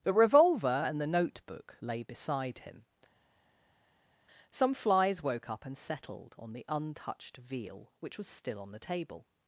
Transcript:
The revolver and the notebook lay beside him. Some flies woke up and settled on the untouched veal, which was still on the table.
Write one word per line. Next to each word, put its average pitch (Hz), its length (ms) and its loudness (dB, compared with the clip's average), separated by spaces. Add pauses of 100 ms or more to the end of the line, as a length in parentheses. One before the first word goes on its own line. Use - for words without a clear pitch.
The 190 100 0
revolver 220 720 6
and 151 160 -2
the 147 60 0
notebook - 720 -2
lay 117 220 -6
beside 131 560 -6
him. - 260 -18 (1700)
Some 269 220 2
flies 190 500 2
woke 127 280 -4
up 110 160 -8
and 135 100 -10
settled - 600 -12
on 113 160 -12
the 123 120 -12
untouched - 720 -8
veal, 117 640 -10
which - 160 -10
was 202 100 -10
still - 320 -8
on 101 140 -12
the 110 80 -14
table. 170 480 -8 (200)